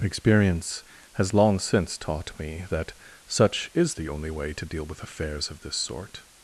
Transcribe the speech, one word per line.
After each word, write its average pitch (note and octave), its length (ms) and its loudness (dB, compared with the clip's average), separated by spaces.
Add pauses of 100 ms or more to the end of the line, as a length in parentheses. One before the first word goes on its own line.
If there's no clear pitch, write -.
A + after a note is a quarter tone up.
Experience G2+ 800 4 (300)
has F#2+ 180 0
long G#2 280 6
since - 360 0
taught - 440 -8
me D#2 300 -8
that E2 240 -4 (340)
such - 480 2
is E3 180 2
the D#2+ 160 -6
only D2+ 220 -6
way D2+ 240 -6
to - 100 -8
deal D#2 220 -6
with E2+ 160 -12
affairs D2+ 480 -6
of D#2+ 100 -16
this - 160 -10
sort. - 480 -8 (200)